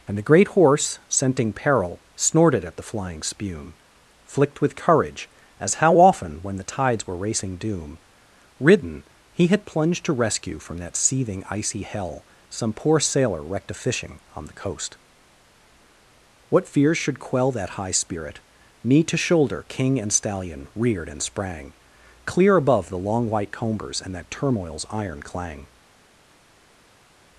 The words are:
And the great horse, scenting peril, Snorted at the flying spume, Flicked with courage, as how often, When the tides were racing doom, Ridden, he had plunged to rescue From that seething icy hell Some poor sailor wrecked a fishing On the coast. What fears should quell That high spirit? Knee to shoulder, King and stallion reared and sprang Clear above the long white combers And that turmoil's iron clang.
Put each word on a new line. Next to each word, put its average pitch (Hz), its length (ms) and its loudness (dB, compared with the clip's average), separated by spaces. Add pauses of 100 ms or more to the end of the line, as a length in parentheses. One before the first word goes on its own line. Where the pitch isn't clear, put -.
And 101 100 -4
the 107 120 -4
great 175 200 8
horse, 151 580 4
scenting 127 460 0
peril, 95 480 0 (120)
Snorted 156 500 4
at 87 140 -12
the - 60 -12
flying 90 400 -8
spume, 82 540 -8 (480)
Flicked - 360 0
with 147 140 0
courage, 92 540 2 (300)
as 104 160 -4
how 160 220 6
often, 170 440 4
When 98 160 -6
the 92 60 -8
tides 127 440 -2
were 90 100 -6
racing 98 400 -4
doom, 85 420 -8 (600)
Ridden, 131 460 4 (280)
he 175 140 4
had 208 180 0
plunged 165 400 -2
to 170 80 0
rescue 107 460 -2
From - 180 -12
that 85 200 -10
seething 110 520 -2
icy 104 340 -6
hell 90 420 -8 (240)
Some 110 240 -4
poor 156 260 2
sailor 117 440 0
wrecked 95 280 -8
a 98 40 -8
fishing 82 440 -6 (160)
On 78 100 -10
the 69 80 -18
coast. - 440 -10 (1500)
What 175 180 2
fears 147 300 2
should - 220 -4
quell 131 320 0
That 104 200 -8
high 95 220 -6
spirit? - 480 -6 (420)
Knee 139 200 6
to 160 140 -2
shoulder, 139 500 2
King 131 320 -2
and 104 120 -4
stallion 92 640 -4
reared 104 340 0
and 73 140 -10
sprang 85 520 -8 (500)
Clear 196 300 4
above 127 340 2
the 92 100 -6
long 110 300 0
white 104 220 -2
combers 110 500 -4
And 95 140 -10
that 85 160 -14
turmoil's 95 600 -4
iron 98 300 -6
clang. 82 500 -10 (1700)